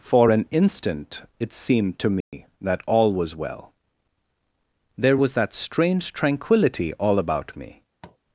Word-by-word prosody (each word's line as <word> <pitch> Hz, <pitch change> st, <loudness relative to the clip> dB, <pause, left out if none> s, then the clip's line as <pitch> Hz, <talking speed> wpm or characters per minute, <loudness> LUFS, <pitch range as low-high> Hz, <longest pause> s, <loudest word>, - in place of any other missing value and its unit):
For 120 Hz, -2 st, +5 dB
an 110 Hz, 0 st, +3 dB
instant 160 Hz, -, -1 dB, 0.2 s
it -, -, -5 dB
seemed 105 Hz, -8 st, 0 dB
to -, -, 0 dB
me 95 Hz, -3 st, -5 dB
that 95 Hz, -1 st, -2 dB
all 115 Hz, -2 st, +4 dB
was 85 Hz, -4 st, -4 dB
well. 80 Hz, -, -10 dB, 1.2 s
There 135 Hz, +1 st, +3 dB
was 135 Hz, -1 st, +2 dB
that -, -, -1 dB
strange 175 Hz, +2 st, 0 dB
tranquillity 145 Hz, -, +1 dB
all 100 Hz, 0 st, +2 dB
about 85 Hz, -5 st, -3 dB
me. -, -, -17 dB
110 Hz, 135 wpm, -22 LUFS, 95-145 Hz, 1.2 s, For